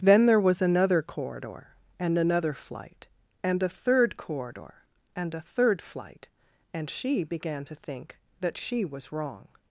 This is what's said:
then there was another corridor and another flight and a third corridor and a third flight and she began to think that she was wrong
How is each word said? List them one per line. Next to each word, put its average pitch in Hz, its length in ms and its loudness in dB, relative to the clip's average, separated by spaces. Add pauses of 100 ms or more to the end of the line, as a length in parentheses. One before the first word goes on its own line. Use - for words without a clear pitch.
then 202 220 8
there 226 140 6
was 185 240 2
another 180 400 4
corridor 120 640 -10 (320)
and 170 180 0
another 170 360 2
flight - 540 -16 (360)
and 185 180 0
a 185 60 0
third 247 480 2
corridor 123 600 -10 (380)
and 170 220 -6
a 160 60 -8
third 233 400 2
flight - 480 -14 (440)
and 156 160 -6
she 254 360 -2
began 156 400 -6
to 147 120 -12
think 139 440 -12 (220)
that 175 180 -4
she 240 260 -4
was 139 260 -10
wrong 147 380 -8 (220)